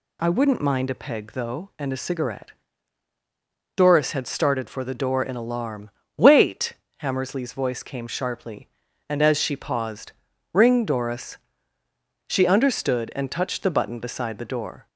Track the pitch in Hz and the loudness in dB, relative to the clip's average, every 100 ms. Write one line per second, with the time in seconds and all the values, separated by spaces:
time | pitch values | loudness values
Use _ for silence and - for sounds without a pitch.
0 | _ _ 170 180 285 254 143 131 131 127 | _ _ 0 2 2 2 0 0 -2 -4
1 | - 113 107 127 117 131 196 - 139 131 | -6 -8 -6 -6 -6 -6 -10 -8 -6 -6
2 | - 170 135 95 - - _ _ _ _ | -4 -2 -2 -4 -14 -20 _ _ _ _
3 | _ _ _ _ _ _ _ - 180 165 | _ _ _ _ _ _ _ 4 6 6
4 | 139 151 123 - 147 135 120 135 123 127 | 2 -6 -6 0 0 0 -4 -8 -6 -4
5 | 131 131 127 123 117 120 117 107 104 _ | -2 0 -2 -6 -6 -6 -6 -8 -14 _
6 | _ - 214 294 143 - - - _ _ | _ 6 8 8 6 0 -10 -10 _ _
7 | 143 131 131 139 123 - 131 123 - 127 | -4 -4 -4 -6 -6 -4 -4 -4 -8 -10
8 | 117 - 127 120 120 107 - _ _ _ | -8 -6 -4 -6 -10 -14 -16 _ _ _
9 | _ 147 151 151 - 143 - 123 113 107 | _ 2 4 4 -2 -4 -4 -4 -4 -8
10 | - _ _ _ _ 180 240 247 190 127 | -14 _ _ _ _ 4 6 6 2 0
11 | 117 120 - - _ _ _ _ _ _ | 0 -4 -10 -18 _ _ _ _ _ _
12 | _ _ _ - 165 202 269 - - 123 | _ _ _ 2 4 4 2 0 -2 -2
13 | 117 - 135 165 185 - - 135 104 117 | -2 -4 -4 -4 -4 -2 -2 0 -2 -6
14 | 120 - 117 110 117 127 104 123 _ | -8 -6 -6 -6 -6 -6 -6 -12 _